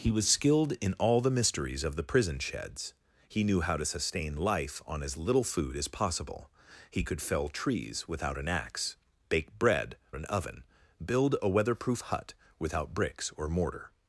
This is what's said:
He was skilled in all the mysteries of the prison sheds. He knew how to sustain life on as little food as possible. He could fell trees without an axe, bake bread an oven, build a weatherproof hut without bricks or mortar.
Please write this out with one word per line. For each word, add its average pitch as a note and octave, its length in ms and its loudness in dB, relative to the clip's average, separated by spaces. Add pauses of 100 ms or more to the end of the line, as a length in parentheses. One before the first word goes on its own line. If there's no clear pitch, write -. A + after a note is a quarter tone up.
He - 80 4
was G#2+ 180 2
skilled D3+ 440 4 (100)
in F#2+ 140 0
all A#2+ 260 4
the B2+ 80 2
mysteries D2 540 0
of D2+ 120 -2
the E2 60 -2
prison E2+ 380 2
sheds. - 560 -8 (340)
He G#2+ 140 0
knew G2 180 4
how D#2+ 160 0
to D2+ 80 -2
sustain D2+ 500 -4
life E2+ 520 -2
on D2+ 160 -4
as C#2 120 -6
little A#2 280 2
food C#2 320 -2
as C#2+ 120 -2
possible. - 640 -4 (400)
He - 140 -2
could - 180 -4
fell D2+ 280 0
trees C2+ 580 -4
without D2+ 320 -4
an C#2+ 80 -4
axe, - 500 -4 (320)
bake - 300 0
bread D2 380 2 (180)
an - 100 -8
oven, - 380 -4 (420)
build C3+ 340 4
a G#2 80 2
weatherproof A2 520 2
hut - 340 -6 (240)
without D#2+ 380 -4
bricks - 420 -2
or D2+ 100 -2
mortar. E2+ 440 -2 (160)